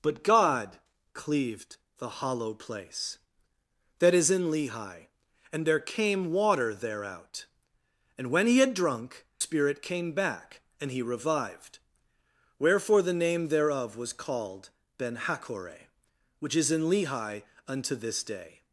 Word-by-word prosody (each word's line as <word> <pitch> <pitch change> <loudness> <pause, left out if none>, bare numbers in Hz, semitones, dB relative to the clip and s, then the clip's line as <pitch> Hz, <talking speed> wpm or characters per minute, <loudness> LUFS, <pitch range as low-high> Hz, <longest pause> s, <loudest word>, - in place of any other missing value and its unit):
"But 150 -1 -2
God 145 - +5 0.3
cleaved 135 -8 -4 0.2
the - - -8
hollow 120 -5 -4
place 110 - -8 0.8
that 175 +1 +7
is 175 0 +6
in 180 -3 +2
Lehi, 115 - -5 0.4
and 160 0 -4
there 155 -1 +4
came 200 -6 -1
water 195 - +3
thereout; 100 -3 -8 0.7
and 130 -2 -7
when 180 +7 +4
he 240 +2 +7
had 265 0 +6
drunk, 145 - -3
spirit 145 -2 0
came 175 -2 -4
back, 195 -1 -3 0.2
and 140 -3 -6
he 130 0 -3
revived; 120 - -4 0.8
wherefore 200 +1 +5
the 180 -1 -1
name 170 -1 0
thereof 140 -8 +1
was 120 0 -6
called 95 -5 -7 0.3
bEn 120 -2 -5
hakkore, - - -6 0.5
which 150 +1 -3
is 160 -1 +4
in 160 0 +2
Lehi 140 - -1 0.2
unto 135 +1 -3
this 115 -2 -3
day. - - -12
150 Hz, 130 wpm, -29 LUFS, 120-175 Hz, 0.8 s, that